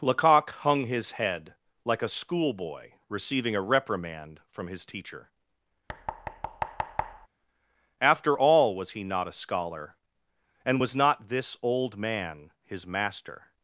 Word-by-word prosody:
Lecoq 150 Hz, +3 st, +6 dB
hung 145 Hz, -3 st, +1 dB
his 120 Hz, -2 st, -3 dB
head -, -, -3 dB, 0.3 s
like -, -, 0 dB
a -, -, 0 dB
schoolboy 165 Hz, -6 st, -4 dB, 0.2 s
receiving 110 Hz, +2 st, -2 dB
a -, -, +1 dB
reprimand 85 Hz, -, -1 dB
from 85 Hz, -, -10 dB
his 95 Hz, -1 st, -11 dB
teacher. -, -, -12 dB, 2.7 s
After 145 Hz, -2 st, +5 dB
all 140 Hz, -7 st, +7 dB
was 95 Hz, -, -7 dB
he 105 Hz, -, -9 dB
not 95 Hz, -2 st, -3 dB
a -, -, -13 dB
scholar, 85 Hz, -4 st, -6 dB, 0.7 s
and 130 Hz, 0 st, +3 dB
was 130 Hz, +1 st, 0 dB
not 140 Hz, -7 st, +3 dB
this 130 Hz, 0 st, -3 dB
old 125 Hz, -3 st, -1 dB
man 90 Hz, -8 st, -5 dB
his 90 Hz, -2 st, -12 dB
master? 100 Hz, +2 st, -5 dB
110 Hz, 125 wpm, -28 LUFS, 90-135 Hz, 2.7 s, all